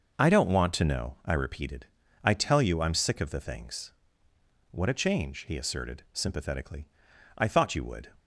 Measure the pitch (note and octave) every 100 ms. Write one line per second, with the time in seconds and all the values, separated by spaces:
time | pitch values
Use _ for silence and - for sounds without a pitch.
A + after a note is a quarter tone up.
0 | _ - D3 G#3 A#2+ F#2+ F2 - D#2 C2
1 | A#1+ - - D#2 C2 - C#2+ C#2+ - _
2 | _ _ - G#2 - D3 A2 E2 E2 E2
3 | - - D2 D2 - A#1 - - - _
4 | _ _ _ _ _ _ _ - F2 C3+
5 | - G3 D2 C2+ - D2+ - C2+ A#1+ B1+
6 | _ - - D2 D2 C2+ - C#2+ D2 _
7 | _ - - - A2 E3+ D#3 - A#1+ A1
8 | - _